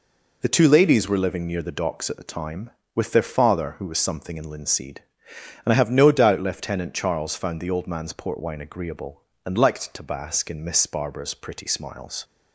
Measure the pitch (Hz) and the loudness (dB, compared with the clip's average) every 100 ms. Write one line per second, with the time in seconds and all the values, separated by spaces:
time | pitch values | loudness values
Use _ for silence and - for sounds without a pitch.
0 | _ _ _ _ 123 - 156 147 185 120 | _ _ _ _ -2 6 8 8 8 4
1 | 101 98 92 87 85 85 82 76 82 - | 4 2 2 -2 -4 -4 -4 -4 -4 -4
2 | - - - - 78 82 120 _ _ - | -10 -8 -10 -8 -6 -8 -10 _ _ -4
3 | 110 117 - - 120 90 73 - 92 78 | 2 2 2 2 2 2 -2 -8 -6 -4
4 | - 80 - 80 78 76 73 - 67 69 | -4 -4 -8 -10 -10 -10 -4 -4 -6 -16
5 | _ _ _ - - - - 123 113 127 | _ _ _ -20 -20 -4 2 4 4 6
6 | 147 143 113 90 95 - - 98 87 - | 6 8 6 4 -2 -4 -4 -2 -4 -4
7 | 95 82 78 - 90 82 87 90 90 85 | -2 -2 -4 -4 -4 -4 -2 -2 -2 -6
8 | 80 - 95 78 80 76 76 90 85 71 | -8 -8 -8 -6 -8 -8 -10 -8 -8 -8
9 | 71 73 _ _ 92 95 127 - - - | -12 -12 _ _ -4 2 2 2 -12 -12
10 | 73 71 76 - - 78 82 - - 76 | -8 -8 -4 -6 -6 -8 -2 -2 0 -4
11 | 73 69 73 - - 76 - - 69 - | -6 -8 -10 -10 -12 -10 -8 -8 -8 -14
12 | - - - _ _ | -12 -12 -12 _ _